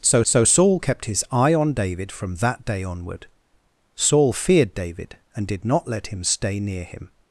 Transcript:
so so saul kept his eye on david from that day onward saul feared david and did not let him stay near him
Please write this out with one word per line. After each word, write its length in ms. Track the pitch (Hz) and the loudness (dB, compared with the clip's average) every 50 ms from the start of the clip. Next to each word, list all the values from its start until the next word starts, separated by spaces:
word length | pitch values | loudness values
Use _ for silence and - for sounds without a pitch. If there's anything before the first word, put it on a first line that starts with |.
so 220 | - - - 120 | 2 4 4 4
so 220 | 110 - - 127 117 | 2 4 4 4 4
saul 360 | - - - 180 202 190 175 | 6 6 6 6 6 4 2
kept 260 | - - 123 - - | 0 -2 -4 -4 -4
his 180 | - 101 - - _ | -6 -4 -4 -4 _
eye 220 | 131 123 127 151 165 | 0 2 2 4 4
on 200 | 156 151 156 135 | 2 2 0 0
david 380 | 113 101 92 90 85 98 95 | 0 -2 -2 -4 -6 -8 -10
from 240 | - - 107 92 90 | -8 -10 -8 -8 -4
that 280 | 85 117 120 127 - - | -2 -2 -2 -2 -4 -6
day 200 | - 107 95 95 | -6 -4 -4 -4
onward 420 | 92 87 87 87 90 90 87 - - _ _ _ _ _ _ _ _ _ _ _ _ _ | -6 -8 -8 -8 -10 -12 -12 -14 -20 _ _ _ _ _ _ _ _ _ _ _ _ _
saul 360 | - - - 147 147 147 127 | -2 0 2 4 4 4 4
feared 420 | 110 - - - 185 170 127 95 _ | 2 -2 2 4 4 4 4 2 _
david 440 | 98 90 85 82 - - _ - _ _ _ _ | -8 -8 -8 -10 -12 -14 _ -18 _ _ _ _
and 120 | 123 104 95 | -8 -4 -4
did 160 | 104 90 95 | -6 -4 -2
not 240 | 110 135 139 - 127 | 0 0 0 -2 -4
let 200 | 120 107 - - | -8 -6 -6 -8
him 140 | 104 92 | -10 -6
stay 380 | 87 - - - - 101 101 101 | -4 -4 -4 -2 -4 -4 -4 -4
near 240 | 101 101 95 90 85 | -6 -6 -6 -8 -10
him 280 | - - - - - _ _ _ _ | -12 -14 -16 -16 -18 _ _ _ _